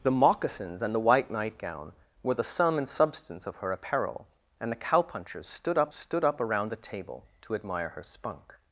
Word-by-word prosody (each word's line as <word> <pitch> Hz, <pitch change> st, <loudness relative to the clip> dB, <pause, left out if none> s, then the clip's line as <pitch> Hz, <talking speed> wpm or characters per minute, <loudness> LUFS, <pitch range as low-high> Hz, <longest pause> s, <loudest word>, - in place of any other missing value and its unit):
The 130 Hz, -, +5 dB
moccasins 90 Hz, -8 st, +3 dB
and 110 Hz, -, -1 dB
the -, -, +4 dB
white 120 Hz, +4 st, +6 dB
nightgown 110 Hz, 0 st, -5 dB, 0.3 s
were 130 Hz, -, +2 dB
the -, -, 0 dB
sum 165 Hz, -3 st, +3 dB
and 135 Hz, -, -3 dB
substance 150 Hz, -, +1 dB
of -, -, -8 dB
her 95 Hz, -1 st, -3 dB
apparel, 95 Hz, -, -2 dB, 0.3 s
and 115 Hz, 0 st, -3 dB
the 115 Hz, 0 st, -6 dB
cowpunchers 175 Hz, 0 st, +1 dB
stood 170 Hz, -1 st, -3 dB
up 150 Hz, 0 st, +4 dB
stood 165 Hz, +1 st, -3 dB
up 145 Hz, 0 st, +3 dB
around 110 Hz, -1 st, 0 dB
the 110 Hz, -, -4 dB
table 100 Hz, -4 st, -10 dB, 0.2 s
to -, -, -4 dB
admire -, -, -4 dB
her -, -, -12 dB
spunk. -, -, -10 dB
115 Hz, 195 wpm, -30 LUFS, 110-150 Hz, 0.3 s, white